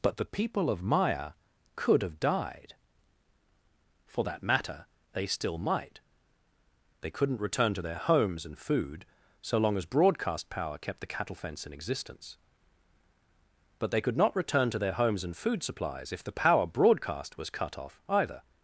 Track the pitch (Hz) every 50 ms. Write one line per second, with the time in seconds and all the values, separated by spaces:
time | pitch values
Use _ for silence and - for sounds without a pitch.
0 | - 101 - - 104 - - - 220 226 - 208 175 135 104 87 90 101 143 180
1 | 196 143 85 69 73 76 - _ _ _ _ _ _ _ _ - - - 196 127
2 | 104 87 78 78 - 139 185 190 117 67 62 - - - - _ _ _ _ _
3 | _ _ _ _ _ _ _ _ _ _ _ _ _ _ _ _ _ _ _ _
4 | _ _ - - 92 90 80 - 95 101 123 131 - - 76 76 - _ _ _
5 | _ _ _ 98 98 98 - - - 98 82 82 92 143 185 - - - _ -
6 | _ _ _ _ _ _ _ _ _ _ _ _ _ _ _ _ _ _ _ _
7 | - 82 - - 143 139 131 104 104 98 - - 120 110 98 92 85 82 82 87
8 | - - 165 147 113 95 87 82 - 80 73 - - - 151 127 82 67 76 85
9 | - _ _ _ _ _ _ _ - - - 110 110 107 104 98 87 - - 143
10 | 175 196 170 - - - 82 78 - _ - - 85 78 73 73 - - 95 _
11 | - - - - 104 - 87 - - 85 76 - - 76 73 73 82 113 131 -
12 | - - - - - - - _ _ _ _ _ _ _ _ _ _ _ _ _
13 | _ _ _ _ _ _ _ _ _ _ _ _ _ _ _ _ 110 101 110 110
14 | - 123 113 135 190 - - 196 170 - - 139 127 120 110 104 101 95 92 113
15 | 120 117 104 95 92 87 85 - - 233 247 175 - - - - 87 76 67 67
16 | 69 - - - - 104 - - - 160 175 127 90 85 82 127 165 226 220 -
17 | - - 76 71 73 - - - 78 - - - 90 78 - - 69 71 - _
18 | _ - 196 202 156 92 - - _ _ _ _